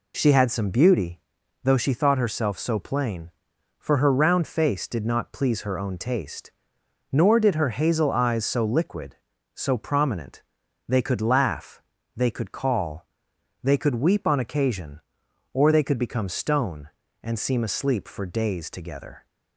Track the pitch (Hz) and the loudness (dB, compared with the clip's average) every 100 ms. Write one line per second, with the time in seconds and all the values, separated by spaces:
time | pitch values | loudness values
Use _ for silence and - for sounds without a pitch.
0 | _ - 147 139 127 - 104 104 180 151 | _ 2 4 4 2 0 0 4 4 4
1 | 85 85 _ _ _ _ 131 131 - 123 | 0 -8 _ _ _ _ 0 2 2 0
2 | 143 135 117 - 107 98 - 110 - 139 | 0 2 -2 -2 -2 -2 -2 -2 -2 -4
3 | 131 90 82 _ _ _ _ _ - 139 | -2 -6 -10 _ _ _ _ _ 0 2
4 | 143 131 156 180 - - 156 95 - 117 | 4 4 4 2 0 0 0 0 -4 -4
5 | 107 120 - - 135 113 104 92 98 90 | 0 -2 -4 -2 -2 0 -4 -4 -4 -4
6 | 123 120 71 - - _ _ _ _ _ | -4 -4 -6 -14 -18 _ _ _ _ _
7 | _ 139 190 226 208 156 139 107 160 160 | _ 2 4 6 4 2 -2 0 0 2
8 | 151 98 123 117 - 123 110 131 - 85 | 0 2 0 0 -2 -2 0 0 -2 -8
9 | 71 _ _ _ _ - - 127 - 143 | -10 _ _ _ _ -8 -2 -2 0 0
10 | 147 95 69 - _ _ _ _ - 127 | 0 -2 -6 -16 _ _ _ _ 0 0
11 | - 110 110 127 127 73 - - _ _ | 2 0 2 2 2 -2 -10 -20 _ _
12 | _ 110 123 - 104 - 131 113 82 78 | _ -2 -2 -2 -8 -4 -2 -2 -4 -8
13 | _ _ _ _ _ _ 131 143 147 120 | _ _ _ _ _ _ 0 2 2 0
14 | 147 208 170 143 117 - 139 95 76 73 | 0 0 0 -2 -2 0 0 -2 -8 -12
15 | _ _ _ _ _ 127 147 156 143 127 | _ _ _ _ _ 2 4 4 2 -2
16 | 120 117 98 - - 151 107 76 71 _ | 0 -2 -2 -4 -2 0 0 -6 -14 _
17 | _ _ 113 117 - 127 110 - 139 113 | _ _ -6 -4 -2 0 0 -2 -2 -2
18 | - - 95 110 110 90 80 - 82 71 | -4 -8 -4 -2 -2 -2 -6 -10 -10 -10
19 | - - _ _ _ | -12 -16 _ _ _